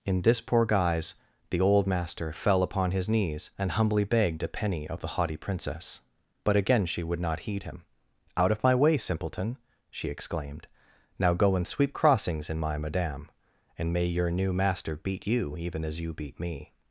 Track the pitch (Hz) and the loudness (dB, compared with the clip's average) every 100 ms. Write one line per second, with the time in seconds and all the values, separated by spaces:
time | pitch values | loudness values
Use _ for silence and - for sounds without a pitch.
0 | - 92 104 120 - 117 113 104 90 82 | 0 2 4 2 2 2 4 4 4 2
1 | 82 - _ _ _ 87 95 101 98 90 | -2 -6 _ _ _ 2 6 6 4 0
2 | 85 - 80 80 107 95 90 101 92 95 | -2 -4 -6 -2 2 2 2 0 0 0
3 | 92 110 90 76 - - 95 107 110 104 | 0 0 0 -4 -8 -4 -4 0 2 2
4 | 104 117 95 80 85 - 104 82 78 82 | 2 2 2 0 -6 -4 -2 -2 -4 -6
5 | 78 - 82 78 - 92 - 78 - - | -6 -2 -2 -4 -4 -4 -4 -6 -8 -12
6 | _ _ _ _ - 101 98 120 92 - | _ _ _ _ 2 2 4 2 2 -2
7 | 82 82 85 80 - 101 - 71 _ _ | -4 -2 -2 -4 -4 -6 -8 -12 _ _
8 | _ _ _ - 92 107 127 127 147 156 | _ _ _ 0 2 4 2 4 4 2
9 | - 87 80 - 104 127 _ _ _ - | 0 -2 -4 -4 -6 -6 _ _ _ -8
10 | 76 73 - 82 71 71 - _ _ _ | -6 -6 -4 -4 -6 -12 -14 _ _ _
11 | _ - 90 87 101 92 87 - 143 - | _ 0 2 4 4 4 0 0 0 2
12 | 156 123 - 78 - 80 78 76 76 90 | 2 4 0 -4 -4 -2 -2 -2 -2 -2
13 | 82 69 73 _ _ _ _ - 85 87 | -2 -6 -12 _ _ _ _ -4 -2 0
14 | 87 87 87 90 95 92 98 92 - 78 | 0 2 0 2 0 2 0 0 -4 -6
15 | 95 95 - 120 76 76 85 82 78 80 | -4 -4 -2 -2 -2 -4 -4 -4 -4 -4
16 | 82 80 73 - 87 76 76 _ _ | -6 -6 -10 -6 -6 -6 -12 _ _